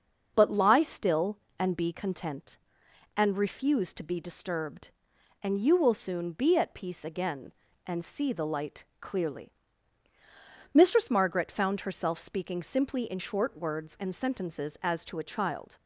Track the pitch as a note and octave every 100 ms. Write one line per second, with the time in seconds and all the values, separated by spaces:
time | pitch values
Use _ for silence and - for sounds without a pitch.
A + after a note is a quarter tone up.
0 | _ _ _ - G#3+ G3+ G3 B3 D#4+ -
1 | G3 D#3 F#3+ G#3 _ _ F#3 F3 E3+ E3+
2 | G3 F3+ E3 C#3 - - _ _ _ -
3 | _ - G#3 F#3+ G3+ - C4+ C#4+ F3+ -
4 | D#3 F3 F3 - - E3+ D3+ E3 - _
5 | _ _ _ _ G3 G3+ A#3 F4+ C#4 A3
6 | - F3 F3 E3 C#4+ F4 G3 - F3+ F3+
7 | D#3+ D#3+ F3+ C#3 G2+ _ _ _ - E3+
8 | E3 - C#4+ E3+ D#3 D3 D3+ - - _
9 | - F#3+ E3 C3 - _ _ _ _ _
10 | _ _ _ - - - - C#4 F4 A#4
11 | - G#3+ F#3 F3+ - - G3 G3 G3 -
12 | E3 E3 - G3 - F3+ - C4 C4+ C4
13 | A#3+ F#3+ - G3 B3 D#3 E3 D3+ D#3+ -
14 | F#3+ F#3 C4 C4 E3 D#3+ D3 - F3+ E3
15 | - E3 D3+ - F#3 C#3 - -